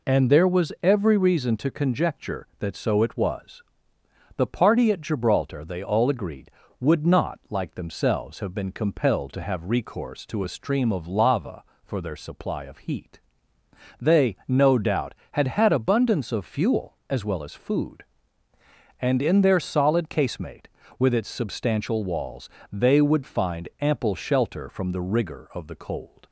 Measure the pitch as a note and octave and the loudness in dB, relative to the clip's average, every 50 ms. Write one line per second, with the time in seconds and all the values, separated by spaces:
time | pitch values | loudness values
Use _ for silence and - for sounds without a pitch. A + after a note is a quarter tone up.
0 | _ - C3 C3+ C3+ A#2+ C#3 D#3+ F3+ F#3 F3+ F3+ E3+ D3 - _ - F3+ G#3 G3+ | _ 2 2 4 6 6 6 6 6 4 2 2 0 0 -6 _ 2 2 2 4
1 | G3+ A3 G#3+ G3+ F#3 F#3 F3+ D3+ B2 B2 A2+ - - C#3 - - C#3+ C3+ A#2+ A#2+ | 4 4 4 4 4 2 2 2 2 0 -2 0 -2 -6 -2 0 -2 0 0 0
2 | D#3+ E3+ - _ - - D#2 B1+ - _ _ _ G#2 G2+ - - - A#2 G#2+ G#2 | -2 -2 -2 _ -8 -6 -6 -6 -8 _ _ _ -6 -6 -6 -4 -2 0 2 2
3 | A2+ A#2 - A#2+ G#2 F2 C2 - - - - - _ _ _ _ _ _ _ _ | 2 2 0 0 0 0 0 -4 -12 -18 -20 -20 _ _ _ _ _ _ _ _
4 | _ _ _ _ _ _ - - B2+ - - - E3+ G3+ A3+ A#3 A#3+ A3 G3+ F#3 | _ _ _ _ _ _ -2 -2 -2 -2 2 2 4 4 6 4 4 2 0 -2
5 | D3 - D#3+ B2+ A2 A#2 G#2 F2 D2+ - E2 D2 D2+ E2 F2+ F2 F#2+ G2+ G#2 A2 | -2 -4 -4 0 2 2 2 2 0 -2 -8 -12 -8 -8 -6 -6 -2 0 2 2
6 | A#2+ C3+ C#3 A#2 G#2 E2+ C#2+ C2+ - - _ _ _ _ _ _ B2 C#3 E3 D#3 | 2 2 0 -2 -4 -6 -6 -8 -14 -20 _ _ _ _ _ _ 2 2 2 4
7 | D3 E3+ F3+ F3 G#2+ C2 - _ _ _ G#2+ G2 F#2+ F2 _ - F2 E2+ - - | 4 4 4 4 2 0 -6 _ _ _ -4 -4 -4 -4 _ -8 -8 -8 -6 -2
8 | - B2+ G#2 C#2+ A#1 C2 - - G#2+ F#2 F2+ G#2 F#2+ F#2+ - - G#2+ G2+ - - | 0 0 0 0 -4 -10 -8 -8 -8 -6 -4 -4 -6 -6 -4 -2 -4 -4 -2 0
9 | - C#3 A2+ D#2+ C#2 C#2+ - F#2+ D#2+ F#2+ G2 F2 D#2+ F#2 A#2 B2 A#2 - - F2+ | 0 0 0 0 -2 -6 -8 -8 -6 -4 -6 -6 -2 -2 -2 -2 -2 -4 -8 -8
10 | D2 C2 C2 - - - - G#2 F#2+ F2 - - - - C#3 C#3 B2+ A#2 G2+ F2+ | -8 -8 -10 -14 -12 -8 -4 -4 -4 -4 -8 -12 -6 -4 -2 0 0 0 0 -2
11 | D#2+ E2+ F#2 G#2 A2+ B2+ B2 G2 C#2+ C2 - - _ _ _ _ _ _ A2 G2 | -4 -4 0 2 4 4 2 0 -2 -8 -16 -16 _ _ _ _ _ _ -6 -6
12 | E2+ E2 D2+ - - - D#2+ _ - F#2+ E2 D2+ C#2+ C#2 - - - - D3 G#2 | -6 -6 -8 -8 -12 -14 -14 _ -6 -6 -6 -6 -8 -12 -16 -12 -8 -6 -6 -6
13 | - _ - - _ _ _ _ _ _ _ _ _ _ _ _ - - - _ | -8 _ -20 -20 _ _ _ _ _ _ _ _ _ _ _ _ -20 -20 -16 _
14 | B2 D3 E3 D#3+ C3+ A#2 F#2 _ - - B2+ C3 C#3 C3+ C3+ A#2 F#2+ A2 G2 F2 | 2 4 6 6 4 2 0 _ -4 0 2 4 6 6 4 4 2 0 0 0
15 | C#2+ C#2+ - _ _ _ - D3+ C#3+ B2+ - G3+ A3+ G#3+ E3+ B2 A2+ E3 G3+ A#3+ | -2 -6 -12 _ _ _ -2 -2 -2 0 0 2 2 2 2 2 2 2 2 2
16 | B3+ A#3 G#3+ D#3 B2 - A#2+ G#2 F#2 - - C#3 E3 A#3+ C4 - - - _ _ | 2 2 2 0 0 -2 -4 -4 -4 -6 -4 -2 0 0 0 -2 -4 -8 _ _
17 | _ _ C3+ A#2+ G2 G#2 G2 D#2+ D2 D2 - - _ - G#3+ E3 F#2+ B1+ B1+ - | _ _ -6 -4 -2 -2 -4 -4 -4 -10 -12 -16 _ -4 -4 -2 -2 -4 -8 -18
18 | - _ _ _ _ _ _ _ _ _ _ _ _ _ - _ _ _ _ _ | -20 _ _ _ _ _ _ _ _ _ _ _ _ _ -20 _ _ _ _ _
19 | - B2+ C3 B2+ C3+ D#3 F#3+ G3+ F#3+ F#3+ F#3+ F3 - - - D3+ C#3 D3+ D#3+ F3 | -2 0 0 2 2 4 4 4 4 4 4 2 0 0 0 2 2 4 2 0
20 | D#3+ - - D#3+ C#3+ B2+ - - F2 C#2 - - - - _ _ _ - - _ | -2 -2 -2 0 0 0 -2 -8 -10 -12 -12 -18 -20 -20 _ _ _ -20 -2 _
21 | B2+ C3 A#2+ A#2 G#2+ - - - A#2 G#2+ - - - A#2+ A2 G#2+ - - A#2 A2 | 2 2 2 0 -2 -4 -6 -6 -6 -6 -6 -4 -2 0 0 0 -2 -2 -4 -2
22 | G#2 F#2 E2+ D#2 C#2 C2 A#1 - - - - - - - - G2+ A#2 B2+ C#3 D3 | -2 -2 -2 -4 -4 -6 -10 -14 -18 -20 -20 -20 -18 -12 -4 0 4 4 6 4
23 | D3 D3 D3+ D3+ C3 - - - G2 F2+ E2+ E2+ E2+ - _ _ C#3+ D3 D3 - | 4 4 2 0 -2 -4 -2 -2 0 0 -2 -6 -8 -10 _ _ -2 -2 0 0
24 | - G#2+ F#2+ - - - D3 C3+ A#2+ - - D#2 C2+ C2+ _ - F#2 F#2 F2+ F2+ | 0 -2 -2 -2 -2 0 0 0 0 0 -4 -10 -10 -10 _ -4 -4 -2 -2 -2
25 | F2+ F#2 G2+ A#2 A2 E2 C#2+ C2 D2+ _ - F#2 E2 D2+ E2+ _ - - F2+ D#2 | -2 0 0 0 0 -2 -8 -14 -14 _ -10 -10 -8 -10 -12 _ -8 -8 -8 -8
26 | - - _ _ - _ | -8 -12 _ _ -20 _